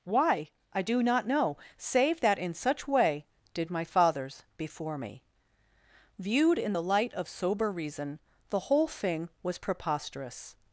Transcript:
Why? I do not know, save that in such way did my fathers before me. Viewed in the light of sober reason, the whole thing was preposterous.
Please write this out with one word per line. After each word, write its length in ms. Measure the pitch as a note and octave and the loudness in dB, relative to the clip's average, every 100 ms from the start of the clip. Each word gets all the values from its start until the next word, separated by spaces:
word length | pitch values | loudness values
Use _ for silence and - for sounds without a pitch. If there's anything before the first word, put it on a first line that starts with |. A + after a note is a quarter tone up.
Why? 460 | F3+ A3+ D#4+ F#3 D3+ _ _ | 0 2 2 0 -4 _ _
I 80 | F#3+ | -4
do 220 | F#3 B3 | 0 2
not 240 | A#3+ B3 A3 | 2 0 0
know, 300 | D4 F#3 D3 - _ | 0 0 -4 -16 _
save 440 | - B3+ C#4+ E4 | 0 2 2 2
that 180 | A3 G3+ | 2 2
in 160 | F3+ | -2
such 320 | E3+ B3 D4 - | -2 -2 -2 0
way 400 | C4+ F#3 D3 - _ _ | 4 4 2 -8 _ _
did 160 | - E3 | -6 -4
my 140 | F3 | -4
fathers 600 | E3 F#3+ E3+ C#3+ C3 - _ - | 0 4 4 4 -8 -12 _ -10
before 400 | D#3 - D#3 D3 | -10 -8 -8 -6
me. 240 | A2+ G2 _ _ _ _ _ _ _ - _ - | -8 -12 _ _ _ _ _ _ _ -20 _ -10
Viewed 400 | F#3+ B3 D#4+ E4+ | -2 4 4 4
in 160 | G#3+ | 0
the 120 | F#3 | -2
light 300 | F3 G3+ A#3+ | 2 2 0
of 120 | - E3+ | -4 -8
sober 420 | - F#3 G#3 G#3+ | -2 -2 0 -2
reason, 520 | F3+ D3+ D3 C#3+ D3+ _ _ _ | -2 -6 -6 -8 -8 _ _ _
the 220 | G3 - | -4 2
whole 160 | C#4+ D#4 | 2 2
thing 420 | - G3 D#3+ E3+ _ | -2 -2 -2 -6 _
was 160 | F3 F3+ | -6 -4
preposterous. 960 | - F3+ - D3 - C#3 B2+ - - - _ | -4 -4 -2 -2 -4 -10 -10 -12 -18 -20 _